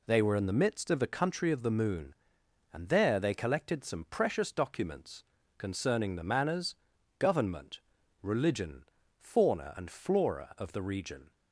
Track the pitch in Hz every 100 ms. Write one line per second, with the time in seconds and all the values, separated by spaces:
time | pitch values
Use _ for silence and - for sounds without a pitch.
0 | - 113 107 104 98 107 202 - - 156
1 | 123 - 185 - 170 143 117 110 110 87
2 | 69 - _ _ _ _ _ - 87 185
3 | 190 101 101 101 117 151 - 156 - 85
4 | 82 - 226 - 208 - 139 - 87 71
5 | - - _ _ _ _ 98 92 131 117
6 | 101 87 85 127 147 175 175 - _ _
7 | _ _ 185 165 104 80 69 - _ _
8 | _ _ 98 113 160 113 85 65 - _
9 | _ _ - 240 180 90 71 82 90 -
10 | - 202 151 73 76 - 98 104 95 98
11 | - 69 67 _ _